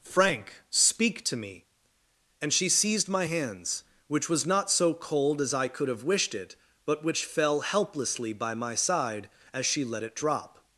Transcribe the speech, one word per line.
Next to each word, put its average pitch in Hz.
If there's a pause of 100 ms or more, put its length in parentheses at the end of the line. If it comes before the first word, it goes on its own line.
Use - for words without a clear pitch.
"Frank, 175
speak -
to -
me!" 98 (760)
and 151
she 185
seized 214
my 185
hands, 131 (240)
which 147
was 151
not 196
so 170
cold 147
as 131
I 131
could 131
have 117
wished 185
it, 95 (300)
but 151
which 160
fell 147
helplessly 131
by 113
my 117
side 113 (240)
as 131
she 143
let 113
it 113
drop. 147 (180)